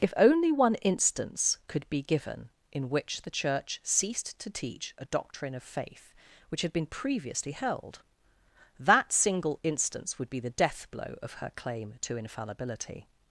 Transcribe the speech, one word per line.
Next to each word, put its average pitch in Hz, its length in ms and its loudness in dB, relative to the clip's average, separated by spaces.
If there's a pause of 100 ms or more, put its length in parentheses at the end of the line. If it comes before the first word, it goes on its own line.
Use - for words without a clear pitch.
If 190 160 0
only 320 340 8
one 254 240 6
instance - 920 0
could - 200 -4
be 143 140 -2
given 117 480 -2 (220)
in 135 180 -4
which - 320 -2
the - 80 -10
Church - 540 -4
ceased - 560 -2
to - 100 -10
teach - 480 -8
a 131 80 -10
doctrine - 480 -4
of 127 80 -8
faith - 540 -10 (340)
which - 140 -4
had 170 100 -2
been 165 140 0
previously 190 640 -4
held, - 480 -4 (800)
that 208 340 6
single 175 480 2
instance - 560 -2
would 127 120 -4
be 131 100 -6
the 120 100 -4
death - 400 0
blow - 320 -10
of - 120 -10
her - 220 -8
claim 113 460 -6
to 120 160 -4
infallibility. 110 880 -8 (240)